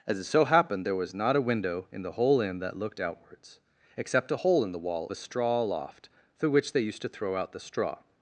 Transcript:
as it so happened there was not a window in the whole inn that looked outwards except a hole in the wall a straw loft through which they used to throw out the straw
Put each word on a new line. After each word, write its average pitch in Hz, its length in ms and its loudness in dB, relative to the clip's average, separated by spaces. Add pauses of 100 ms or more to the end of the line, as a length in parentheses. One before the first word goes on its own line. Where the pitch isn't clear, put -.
as 104 100 0
it 95 60 -6
so 151 220 4
happened 120 400 2
there 98 100 0
was 90 180 -4
not 110 220 0
a 143 60 4
window 95 500 -2
in 101 100 -10
the 90 120 -6
whole 127 280 4
inn 92 180 -2
that 90 180 -6
looked 104 220 -6
outwards - 600 -8 (380)
except - 340 0
a 135 60 0
hole 175 280 4
in 95 80 -2
the 87 80 -8
wall 82 320 -4
a 98 60 -6
straw 120 460 -2
loft 85 480 -6 (260)
through 156 140 0
which 139 240 4
they 131 80 2
used 110 180 -4
to - 80 -6
throw 95 300 -4
out 90 160 -4
the 92 60 -10
straw 90 380 -4 (240)